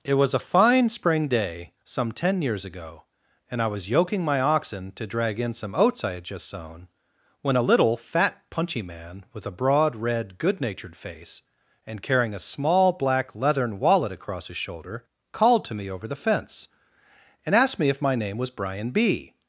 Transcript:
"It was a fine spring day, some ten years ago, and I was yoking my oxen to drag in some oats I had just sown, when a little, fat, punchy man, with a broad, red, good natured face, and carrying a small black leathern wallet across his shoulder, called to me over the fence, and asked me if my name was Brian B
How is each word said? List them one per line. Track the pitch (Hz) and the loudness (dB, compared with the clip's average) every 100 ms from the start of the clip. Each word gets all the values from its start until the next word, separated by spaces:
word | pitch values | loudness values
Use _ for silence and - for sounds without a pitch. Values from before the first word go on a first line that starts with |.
"It | - | 2
was | 139 139 | 2 4
a | 127 | 2
fine | - 175 226 262 240 | 2 4 6 6 2
spring | - 175 160 147 | 0 0 0 2
day, | 120 95 82 87 _ | 0 0 -6 -12 _
some | - - 117 | -8 -4 -2
ten | - 175 190 | 0 -2 0
years | 139 101 | -2 -2
ago, | 95 87 80 80 _ _ _ _ _ | -6 -10 -12 -14 _ _ _ _ _
and | 120 | -2
I | 113 | -2
was | 104 90 | -2 0
yoking | 131 175 202 | 2 2 0
my | 160 139 | 0 2
oxen | 135 156 - 98 95 | 2 2 0 -8 -10
to | - | -10
drag | 110 117 117 104 | -6 -2 -2 -2
in | 120 | -4
some | 113 104 | -4 -6
oats | 110 233 - | 2 2 2
I | 101 | -6
had | 90 | -6
just | 87 95 | -8 -8
sown, | - 92 80 82 90 _ _ _ _ _ | -8 -10 -12 -14 -18 _ _ _ _ _
when | 139 127 | 2 2
a | 123 | 4
little, | 220 120 117 | 4 4 2
fat, | - 165 190 - _ | -2 0 0 -2 _
punchy | - 170 120 | -4 -4 -4
man, | 92 85 85 95 - | -8 -12 -12 -14 -14
with | 110 | -10
a | 101 92 | -10 -2
broad, | 131 143 156 117 | 2 4 2 0
red, | 117 117 104 92 | -2 -2 -4 -2
good | 170 190 | -2 0
natured | 123 95 90 | -4 -4 -12
face, | - 95 80 85 - _ _ _ _ | -12 -12 -12 -12 -12 _ _ _ _
and | - 107 | -12 -10
carrying | - 131 117 | 0 2 2
a | 101 - | -4 -6
small | - 143 185 185 | -2 2 4 4
black | 175 135 131 127 | 4 2 2 -2
leathern | 107 139 139 123 98 | 0 2 2 0 0
wallet | 143 190 113 | 4 4 2
across | 90 - 92 - | -6 -8 -8 -8
his | 85 | -8
shoulder, | - 82 80 117 _ _ _ | -8 -10 -10 -12 _ _ _
called | - 226 233 | 2 6 6
to | - | 2
me | 104 98 | -6 -4
over | 92 113 | -6 -8
the | |
fence, | 135 226 185 - - - _ _ _ _ _ _ _ | -4 0 0 -2 -14 -14 _ _ _ _ _ _ _
and | - | 2
asked | 202 262 - | 4 4 2
me | 143 | 0
if | 139 | 2
my | 143 127 | 0 0
name | 104 104 | -2 -4
was | 127 | -6
Brian | - 95 95 113 | -4 -6 -4 -2
B | 147 233 104 69 _ | 0 2 0 -6 _